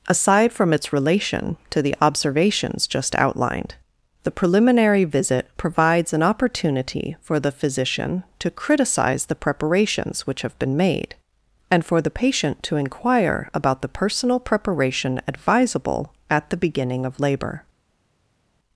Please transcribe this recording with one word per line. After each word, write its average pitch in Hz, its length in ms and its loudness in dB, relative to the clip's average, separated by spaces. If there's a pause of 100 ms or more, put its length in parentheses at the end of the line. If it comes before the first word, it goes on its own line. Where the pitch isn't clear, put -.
Aside 208 440 4
from 175 220 2
its - 200 -2
relation 165 640 0 (120)
to 156 120 2
the 135 180 0
observations 151 880 0
just - 280 -4
outlined, - 600 -2 (480)
the 175 80 -2
preliminary 208 720 4
visit 135 440 0 (100)
provides 165 560 2
an 156 80 2
opportunity 160 1000 -2
for 151 180 -2
the 143 120 0
physician 135 720 -4 (160)
to 175 100 -2
criticize - 760 0
the 156 100 -4
preparations - 920 -2
which - 160 -6
have - 160 -8
been 135 180 -2
made, 175 400 0 (540)
and 170 140 2
for 165 180 2
the 151 80 -2
patient - 540 -2
to - 120 -4
inquire 175 760 0
about 135 300 -2
the 135 60 -6
personal 247 500 -2
preparation 139 880 -2
advisable 147 840 0 (180)
at 151 200 0
the 175 60 -2
beginning 131 480 -2
of 131 140 -6
labor. 143 460 -2 (1120)